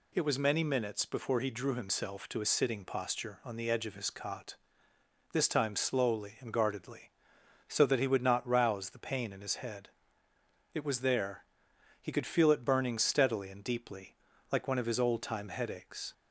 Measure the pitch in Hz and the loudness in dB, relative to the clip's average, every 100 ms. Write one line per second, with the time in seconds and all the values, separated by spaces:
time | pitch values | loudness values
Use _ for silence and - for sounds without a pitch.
0 | _ - 151 131 143 156 156 135 104 - | _ 0 0 2 2 2 2 0 -2 -4
1 | - 123 - 127 131 117 135 123 98 - | -4 -4 0 0 0 -2 -2 -2 -4 -4
2 | 101 98 - 117 104 - 127 107 92 95 | -4 -8 -6 -4 0 0 0 -2 -6 -6
3 | 92 - 110 98 131 113 117 117 107 98 | -4 -6 -8 -10 -10 -4 0 0 -2 -6
4 | 101 - 104 95 - - _ _ _ _ | -8 -6 -8 -8 -12 -20 _ _ _ _
5 | _ _ _ 165 - 139 110 101 - 131 | _ _ _ 0 2 2 2 -2 -2 2
6 | 127 110 104 107 117 113 107 101 - 117 | 2 2 -4 -12 -4 2 2 0 -12 -18
7 | - _ _ _ _ _ _ - 135 127 | -20 _ _ _ _ _ _ 2 4 4
8 | 131 131 127 123 120 123 120 101 95 - | 4 2 4 2 4 4 4 0 -6 -12
9 | - 135 113 98 101 - 123 104 98 _ | -6 -4 -4 -8 -6 -6 -6 -10 -14 _
10 | _ _ _ _ _ _ _ 156 147 131 | _ _ _ _ _ _ _ -4 -2 0
11 | 131 123 98 95 _ _ _ _ _ _ | 2 2 0 -6 _ _ _ _ _ _
12 | - 139 - - 156 147 127 131 127 113 | -2 -2 0 4 6 6 4 2 2 0
13 | - - 131 107 98 98 104 120 - 95 | 0 4 4 4 -4 -8 -2 -4 -4 -12
14 | 98 _ _ _ _ 135 - 127 117 117 | -12 _ _ _ _ -4 0 0 0 2
15 | 123 117 - 107 104 104 113 92 - - | 2 0 -4 -6 -6 -6 -6 -6 -12 -12
16 | - - _ | -12 -14 _